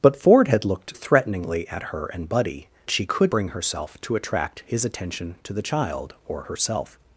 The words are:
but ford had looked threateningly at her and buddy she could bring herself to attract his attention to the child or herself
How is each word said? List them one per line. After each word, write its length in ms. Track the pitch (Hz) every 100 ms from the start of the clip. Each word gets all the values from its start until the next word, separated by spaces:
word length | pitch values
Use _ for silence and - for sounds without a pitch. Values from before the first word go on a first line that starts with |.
but 140 | 139
ford 320 | 139 175 247 240
had 180 | 110
looked 280 | 101 92 -
threateningly 760 | - - 139 117 95 85 85 -
at 220 | 85 -
her 120 | 80 76
and 200 | 85 82
buddy 400 | 113 101 71 - _ -
she 160 | -
could 300 | 95 - 190
bring 200 | 110 95
herself 480 | 87 - 82 76 -
to 160 | - 110
attract 460 | - 98 73 - -
his 180 | 117
attention 520 | 117 - 87 - 85 85
to 80 | -
the 100 | 101
child 520 | - 151 107 67 - - -
or 160 | 78
herself 560 | - 85 - 107 - - _